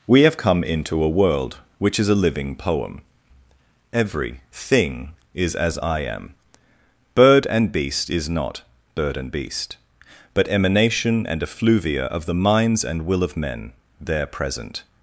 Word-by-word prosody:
We 130 +5 +8
have 160 +1 +6
come 90 - +1
into 80 0 -2
a 80 - +2
world 80 -7 +1 0.2
which 100 +2 0
is 105 -1 +2
a 105 - +5
living 75 -8 -1
poem. - - -4 0.9
Every 105 - -2
thing 65 +1 0 0.2
is 90 -3 -2
as 85 -3 -1
I 80 +1 -3
am. - - -9 0.8
Bird 135 +2 +8
and 110 -1 +1
beast 70 0 -2
is 85 -3 -2
not 85 -2 -4 0.3
bird 70 -1 -3
and 65 -1 -8
beast, - - -6 0.6
but - - +2
emanation 110 +3 +2
and 80 +1 -4
effluvia 90 - 0
of 85 +4 -6
the 85 - -4
minds 110 +5 +3
and 80 0 -5
will 90 +2 0
of 90 - -3
men 75 -4 -7 0.3
there - - -3
present. - - -7
85 Hz, 150 wpm, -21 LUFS, 75-110 Hz, 0.9 s, We